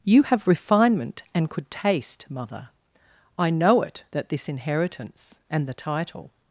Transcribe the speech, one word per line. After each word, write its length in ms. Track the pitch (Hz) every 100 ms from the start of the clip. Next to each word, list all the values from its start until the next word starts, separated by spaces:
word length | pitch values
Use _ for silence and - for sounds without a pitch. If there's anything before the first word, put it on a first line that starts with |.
"You 200 | 196 240
have 240 | 285 226 -
refinement 720 | 170 - 208 233 208 120 - _
and 160 | 170 160
could 200 | - 143
taste, 560 | - 202 175 - - -
mother." 400 | 135 117 117 123 _ _ _ _ _ _ -
"I 120 | 170
know 320 | 165 175 240
it; 240 | - - _
that 180 | 151 -
this 200 | 147 -
inheritance 920 | 139 131 151 170 - 110 - - - _
and 160 | - 135
the 80 |
title." 580 | 123 - 151 165 175 139 _ _